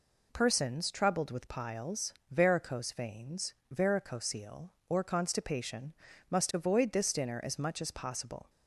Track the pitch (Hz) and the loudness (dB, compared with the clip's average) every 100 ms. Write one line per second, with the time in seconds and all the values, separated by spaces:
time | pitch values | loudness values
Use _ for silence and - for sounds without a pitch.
0 | _ _ _ - 240 - 127 131 - - | _ _ _ 2 4 4 0 -2 -4 2
1 | 202 170 151 123 - - 117 113 131 214 | 2 2 -2 -4 -6 -8 -6 -6 -6 -6
2 | - - _ 135 180 175 - 123 120 - | -6 -10 _ 6 6 6 2 -4 -4 -6
3 | 117 107 120 175 - - _ 131 190 202 | -8 -8 -10 -8 -8 -10 _ 0 2 2
4 | - 120 - 110 104 135 175 _ _ 180 | 0 -6 -4 -6 -8 -12 -14 _ _ 0
5 | 180 175 180 - - 139 - 110 139 - | 2 0 2 -2 0 -4 -4 -8 -10 -14
6 | - - _ 180 - 180 180 214 254 190 | -20 -20 _ 0 2 0 4 4 4 2
7 | - - 127 120 135 - 147 - 156 - | 0 0 -2 -2 -4 -2 -4 -4 -8 -6
8 | 131 123 117 - - _ | -6 -6 -8 -10 -12 _